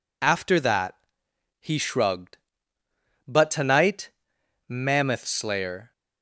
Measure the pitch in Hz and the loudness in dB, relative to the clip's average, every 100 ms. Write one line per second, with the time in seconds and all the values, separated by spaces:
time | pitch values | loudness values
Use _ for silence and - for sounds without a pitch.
0 | _ _ 135 165 - 175 127 101 92 _ | _ _ 0 0 0 0 2 0 -2 _
1 | _ _ _ _ _ _ - 151 - 127 | _ _ _ _ _ _ -6 -4 -2 0
2 | 104 92 92 - _ _ _ _ _ _ | 0 -2 -10 -20 _ _ _ _ _ _
3 | _ _ - 135 156 - 135 135 185 196 | _ _ 0 2 2 2 4 4 4 0
4 | - _ _ _ _ _ _ 123 135 143 | -18 _ _ _ _ _ _ -6 -2 0
5 | 139 117 - - 110 101 92 92 113 _ | 0 -2 -6 -8 -4 -4 -6 -8 -14 _
6 | _ _ | _ _